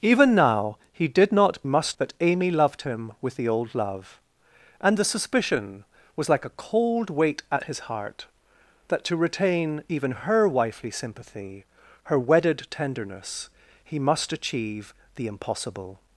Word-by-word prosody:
Even 245 +4 +7
now 105 - +4
he 165 -2 -1
did 190 - +5
not 205 -5 +4
must 145 +3 +1
that - - -3
Amy 180 +1 +3
loved 150 -3 +2
him 115 -5 -7
with 130 0 -5
the 120 -3 -3
old 115 0 -1
love, 95 -2 -5 0.6
and 200 +2 +4
the 205 - +3
suspicion 145 - -1 0.3
was - - -3
like - - +3
a - - -11
cold 230 -1 0
weight 155 -2 +1
at - - 0
his - - -7
heart - - -9 0.6
that - - -2
to 175 - -1
retain 170 -3 0
even 140 -5 -2
her 210 - +3
wifely 115 - -2
sympathy, 100 -5 -11 0.4
her 145 - +1
wedded 160 +5 +3
tenderness, 115 -10 -7 0.3
he 155 - -7
must 145 +3 +1
achieve 110 -9 -5 0.2
the 125 - -6
impossible. 95 -2 -8
145 Hz, 150 wpm, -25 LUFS, 110-180 Hz, 0.6 s, Even